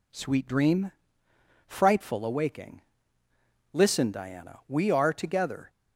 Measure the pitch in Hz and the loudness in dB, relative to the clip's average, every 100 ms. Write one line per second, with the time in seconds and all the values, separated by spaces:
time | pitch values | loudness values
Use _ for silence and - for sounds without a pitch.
0 | _ - - 135 - 131 147 180 190 _ | _ -12 -2 -2 0 2 4 4 -2 _
1 | _ _ _ _ _ _ _ - 196 202 | _ _ _ _ _ _ _ 2 4 4
2 | - 104 113 131 151 - - - _ _ | -2 -6 -4 -4 -4 -6 -18 -20 _ _
3 | _ _ _ _ _ _ _ 147 202 - | _ _ _ _ _ _ _ 2 4 4
4 | 120 101 95 90 87 92 _ 139 208 143 | 0 -2 -10 -14 -16 -20 _ -2 2 2
5 | 151 156 170 185 175 98 - _ _ | 2 -2 -4 -2 -2 -6 -14 _ _